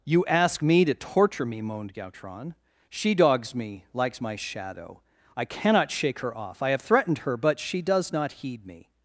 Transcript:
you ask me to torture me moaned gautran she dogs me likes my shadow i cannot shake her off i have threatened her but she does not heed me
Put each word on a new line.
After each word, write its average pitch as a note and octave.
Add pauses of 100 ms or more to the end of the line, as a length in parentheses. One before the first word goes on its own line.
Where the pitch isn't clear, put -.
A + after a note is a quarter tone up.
you E3+
ask E3+
me E3
to C#3
torture F#3+
me A2
moaned G#2+
gautran G2+ (340)
she G#3+
dogs C#3
me G#2
likes B2
my A2
shadow F#2 (340)
i A#2+
cannot G3+
shake -
her A#2
off G#2
i C3+
have C3+
threatened G#3
her B2+
but D3+
she F3+
does F#3
not D3+
heed A#2+
me F2 (160)